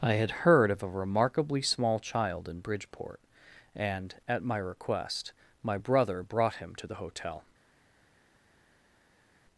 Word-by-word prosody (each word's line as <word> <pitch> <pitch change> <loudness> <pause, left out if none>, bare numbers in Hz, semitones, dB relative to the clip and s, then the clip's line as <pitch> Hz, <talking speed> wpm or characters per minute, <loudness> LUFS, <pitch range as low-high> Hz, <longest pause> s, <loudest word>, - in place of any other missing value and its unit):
I 115 - +4
had 110 +1 +2
heard 165 - +7
of 100 - -3
a 100 - -4
remarkably 115 - +1
small 115 -4 +3
child 105 -5 -3
in 85 - -10
Bridgeport, 100 +1 -8 0.5
and, 95 -3 -4
at 120 0 -1
my 120 -3 -1
request, 90 -3 -4 0.3
my 105 -3 -2
brother 100 -3 +2
brought 115 +4 +1
him - - -13
to - - -10
the - - -9
hotel. - - -9
105 Hz, 130 wpm, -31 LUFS, 95-120 Hz, 0.5 s, heard